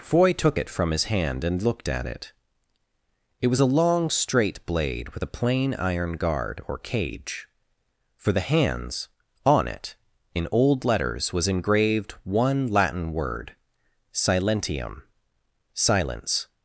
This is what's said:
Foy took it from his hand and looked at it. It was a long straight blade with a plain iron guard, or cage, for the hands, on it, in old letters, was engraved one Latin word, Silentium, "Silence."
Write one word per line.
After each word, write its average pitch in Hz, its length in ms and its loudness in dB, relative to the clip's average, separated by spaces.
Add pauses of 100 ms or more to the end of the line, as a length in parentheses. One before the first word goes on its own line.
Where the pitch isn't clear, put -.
Foy 180 320 4
took 160 260 2
it - 120 -4
from 82 220 0
his 78 140 0
hand 76 380 -2
and 87 180 0
looked 113 260 -2
at 64 180 -4
it. - 260 -12 (1080)
It 123 60 2
was 123 140 2
a 139 60 6
long 165 440 2
straight - 540 0
blade 67 460 -2
with - 140 -6
a - 40 -4
plain 131 480 -2
iron 87 400 -2
guard, 71 540 -2
or 67 100 -6
cage, - 680 -6 (680)
for - 160 0
the 92 80 2
hands, 67 680 0 (380)
on 123 220 4
it, - 280 -10 (380)
in 85 180 -2
old 131 320 4
letters, 67 500 0
was 87 140 0
engraved 104 640 2 (120)
one 127 440 0
Latin 87 460 0
word, 62 420 -6 (560)
Silentium, 92 920 -2 (720)
"Silence." 73 760 0 (160)